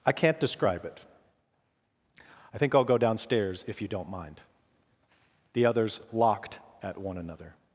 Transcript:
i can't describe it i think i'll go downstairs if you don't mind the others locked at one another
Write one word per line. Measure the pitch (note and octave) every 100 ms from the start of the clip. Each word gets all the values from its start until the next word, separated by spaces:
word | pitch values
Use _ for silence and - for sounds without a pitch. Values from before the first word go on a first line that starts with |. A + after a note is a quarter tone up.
i | -
can't | - D#3+ D#3
describe | C3+ - G#2+ F2
it | E2 - - _ _ _ _ _ _ _ _ _ _ - - - -
i | G#2
think | C#3+
i'll | C3+
go | B2 A#2+
downstairs | A2+ A2 - A#2 G2 F2+ -
if | G#2
you | G2+
don't | G2+ E2+
mind | F#2+ D#2 D#2 _ _ _ _ _ _ _ _ _ _ _
the | A#2 A#2
others | A#2 A2 - -
locked | A2+ A2+ G2+ - - - -
at | G2 F#2
one | G2 F#2
another | E2 D#2+ D#2+ - _